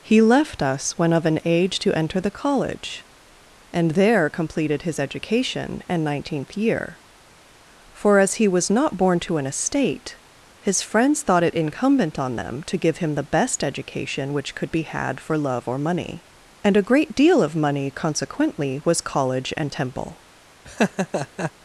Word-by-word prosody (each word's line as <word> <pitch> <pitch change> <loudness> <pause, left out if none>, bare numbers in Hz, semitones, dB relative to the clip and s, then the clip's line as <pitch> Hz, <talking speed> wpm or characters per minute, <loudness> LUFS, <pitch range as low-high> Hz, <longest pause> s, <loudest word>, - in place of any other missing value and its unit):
He 220 0 +6
left 250 - +4
us 135 +4 -1
when 170 -2 +3
of 165 0 +2
an 155 -1 +2
age 170 +3 +2
to 200 - +1
enter 160 +3 -1
the 205 +2 -2
college, 285 +5 -3 0.7
and 170 -2 +1
there 195 -3 +4
completed 155 -3 -3
his 165 -4 -5
education 210 - -3
and 175 -3 -1
nineteenth 145 +1 -5
year, 225 +2 -2 0.9
for 205 -1 +4
as 195 -1 +5
he 220 -2 +3
was 180 0 +2
not 245 0 +2
born 185 -2 +3
to 165 - -2
an 140 - -3
estate, 255 - -2 0.4
his 200 -4 +1
friends 275 +7 +2
thought 180 -9 +3
it 165 - +2
incumbent 165 - +1
on 130 -4 -3
them 115 +6 -7
to 190 - -3
give 165 -2 0
him 160 -5 -2
the 145 - -2
best 235 - +1
education 140 -2 -5
which 145 -1 -4
could - - -6
be 165 -2 -1
had - - -5
for 160 - -3
love 130 -6 -3
or 120 +2 -3
money, 165 +3 -4 0.4
and 205 0 +5
a - - +7
great 255 +4 +2
deal 310 +9 +6
of 155 +2 -3
money 145 -3 -1
consequently 150 - -3
was 170 -1 +3
College 130 -3 -2
and 150 -3 -4
Temple. 130 -3 -7
170 Hz, 165 wpm, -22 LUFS, 145-205 Hz, 0.9 s, a